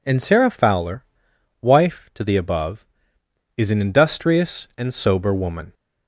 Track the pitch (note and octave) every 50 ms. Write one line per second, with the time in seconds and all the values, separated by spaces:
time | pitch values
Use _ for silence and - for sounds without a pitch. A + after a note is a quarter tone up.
0 | _ C3+ C3 B2+ - - G3 A#3 C4 B3 - - - G#2+ G2 F2+ E2+ E2+ F#2+ B2+
1 | _ _ _ _ _ _ _ _ _ _ _ _ - A#2+ C3 D3+ F3 F3 - -
2 | _ _ _ - G#2+ G2+ G2 G2 F2 F2 E2+ D#2+ D#2 D#2+ G2+ - _ _ _ _
3 | _ _ _ _ _ _ _ _ _ _ _ - A2+ G2 G#2+ G#2 G2+ G2 F#2+ C3+
4 | D#3 D#3 - - - E3+ E3 E3+ F3+ - - - - _ _ - A#2+ B2+ B2 -
5 | - G#2+ F#2+ F#2 F2 G2+ G2 F#2+ F#2 F2 E2+ D#2+ D#2 G2 _ _ _ _ _ _
6 | _